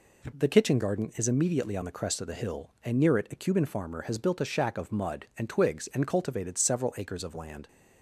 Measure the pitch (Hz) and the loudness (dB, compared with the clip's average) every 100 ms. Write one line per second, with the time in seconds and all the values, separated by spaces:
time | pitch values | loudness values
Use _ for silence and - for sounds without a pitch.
0 | _ _ 127 - 143 214 214 131 101 101 | _ _ -16 -2 6 6 6 2 2 -2
1 | 110 - 117 127 175 156 107 95 90 - | -2 -2 0 2 2 0 -2 -4 -6 -4
2 | 101 - 87 82 107 73 - _ 120 120 | -4 -4 -6 -4 -4 -4 -10 _ -2 4
3 | 160 117 - - - 190 143 107 85 82 | 6 4 0 -4 0 2 2 -2 -4 -6
4 | - 113 180 175 139 - 123 104 85 104 | -4 -2 0 0 -2 0 0 -2 -4 -2
5 | 90 76 - - 117 - 165 78 - - | -2 -6 -10 -8 -4 2 2 2 -6 -4
6 | - 139 139 101 90 87 - 123 127 - | 0 0 0 -4 -2 2 2 2 0 -2
7 | 98 92 90 82 80 76 73 - _ _ | -8 -6 -8 -10 -10 -12 -14 -20 _ _